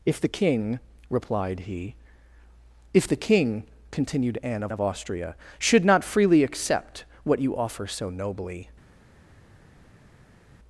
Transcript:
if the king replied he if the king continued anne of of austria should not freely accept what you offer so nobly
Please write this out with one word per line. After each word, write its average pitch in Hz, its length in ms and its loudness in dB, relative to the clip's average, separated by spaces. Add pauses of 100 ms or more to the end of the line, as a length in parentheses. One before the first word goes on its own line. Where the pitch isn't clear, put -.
if - 160 0
the - 100 0
king 123 500 0 (320)
replied 98 500 -4
he 90 320 -8 (960)
if - 160 4
the - 80 2
king 131 480 2 (280)
continued 127 500 -2
anne 113 220 -4
of 104 100 -6
of 101 100 -4
austria 92 540 -4 (240)
should 220 260 4
not 190 180 6
freely 180 400 6
accept - 640 -4 (200)
what 143 160 2
you 131 140 0
offer 113 320 -6
so 101 220 -8
nobly 92 600 -8 (2000)